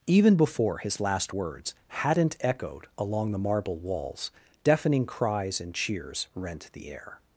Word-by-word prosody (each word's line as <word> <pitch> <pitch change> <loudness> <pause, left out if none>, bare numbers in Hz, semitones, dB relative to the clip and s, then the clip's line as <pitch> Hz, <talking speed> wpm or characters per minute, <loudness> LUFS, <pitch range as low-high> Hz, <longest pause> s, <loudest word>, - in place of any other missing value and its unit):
Even 205 +4 +9
before 145 - +2
his 105 -1 -3
last 100 -3 -1
words - - -5
hadn't 160 +2 +2
echoed 125 0 -3
along 105 +1 -2
the 100 - -3
marble 100 -2 -1
walls, 80 -4 -6 0.3
deafening 150 -4 +4
cries 105 -6 -1
and 85 0 -10
cheers - - -3
rent 85 -4 -9
the - - -13
air. - - -14
105 Hz, 145 wpm, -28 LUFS, 95-145 Hz, 0.3 s, Even